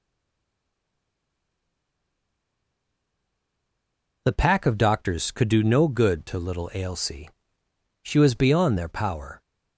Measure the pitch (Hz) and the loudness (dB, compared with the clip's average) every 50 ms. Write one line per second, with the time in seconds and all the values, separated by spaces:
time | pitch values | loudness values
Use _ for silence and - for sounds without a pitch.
0 | _ _ _ _ _ _ _ _ _ _ _ _ _ _ _ _ _ _ _ _ | _ _ _ _ _ _ _ _ _ _ _ _ _ _ _ _ _ _ _ _
1 | _ _ _ _ _ _ _ _ _ _ _ _ _ _ _ _ _ _ _ _ | _ _ _ _ _ _ _ _ _ _ _ _ _ _ _ _ _ _ _ _
2 | _ _ _ _ _ _ _ _ _ _ _ _ _ _ _ _ _ _ _ _ | _ _ _ _ _ _ _ _ _ _ _ _ _ _ _ _ _ _ _ _
3 | _ _ _ _ _ _ _ _ _ _ _ _ _ _ _ _ _ _ _ _ | _ _ _ _ _ _ _ _ _ _ _ _ _ _ _ _ _ _ _ _
4 | _ _ _ _ _ 127 104 - - 160 190 190 - 147 113 101 113 104 107 - | _ _ _ _ _ -4 -2 2 2 2 2 2 0 -2 0 2 2 2 2 0
5 | _ 101 87 80 - - - - 123 104 110 110 110 110 117 135 165 160 120 110 | _ -6 -4 -4 -4 -8 -2 -2 0 2 2 2 4 4 4 4 2 2 2 2
6 | 117 101 87 78 - - - 92 85 92 90 87 85 85 - 98 92 92 90 - | 2 2 0 -2 -6 -8 -8 -6 -6 -6 -6 -6 -8 -8 -6 -6 -6 -6 -6 -6
7 | - - 80 71 76 - _ _ _ _ _ _ _ _ _ _ _ _ _ _ | -6 -8 -8 -12 -16 -20 _ _ _ _ _ _ _ _ _ _ _ _ _ _
8 | _ - - 151 147 139 117 - 135 131 143 170 185 151 107 87 85 80 - - | _ 0 2 4 4 4 4 2 2 2 4 2 2 0 0 -2 -4 -6 -6 -4
9 | 107 101 85 76 71 64 - - _ _ _ _ _ _ _ | -4 -4 -4 -6 -10 -16 -18 -20 _ _ _ _ _ _ _